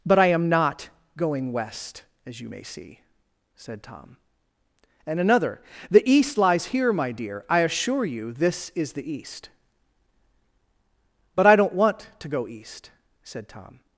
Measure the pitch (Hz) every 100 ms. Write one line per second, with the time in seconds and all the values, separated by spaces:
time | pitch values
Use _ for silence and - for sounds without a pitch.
0 | - 190 185 170 170 165 151 - - _
1 | _ - 165 139 131 120 107 - - -
2 | _ _ - 117 113 101 98 - 85 -
3 | _ _ _ _ _ _ - 107 123 92
4 | 62 - _ _ _ _ _ _ _ _
5 | - 160 185 240 139 - - - - 202
6 | 254 277 - - 190 175 - 254 247 190
7 | 131 113 107 101 - 170 165 - - 269
8 | 202 113 113 120 175 - - - 147 143
9 | 143 143 - - - _ _ _ _ _
10 | _ _ _ _ _ _ _ _ _ _
11 | _ _ _ - 202 208 196 180 214 -
12 | - _ 147 139 110 113 107 - - _
13 | _ _ - 123 104 110 92 - _